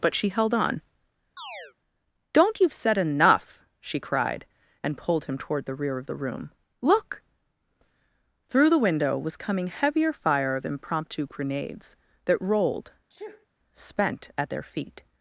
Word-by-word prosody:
But - - +2
she 205 - +2
held 220 +3 +1
on. 230 - +1 1.5
"Don't 400 +6 +5
you've 355 -6 +5
said 220 -2 +2
enough!" 155 -6 +4 0.2
she - - -4
cried, - - -2 0.4
and 150 - -3
pulled 165 -3 -1
him 135 -2 -5
toward 145 0 -4
the 135 - -6
rear 135 -2 -3
of 130 - -11
the - - -6
room. 135 +1 -7 0.3
"Look!" 395 - +2 1.3
Through 285 +4 +6
the 330 - +6
window 155 - +2
was 160 +1 -5
coming 190 -4 -3
heavier 295 - +1
fire 135 - +1
of 135 - -5
impromptu 155 +1 -4
grenades 140 0 -7 0.3
that 180 - +2
rolled, 210 +2 0 0.8
spent, - - -3
at - - -2
their - - -6
feet. - - -10
175 Hz, 140 wpm, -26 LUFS, 140-235 Hz, 1.5 s, Through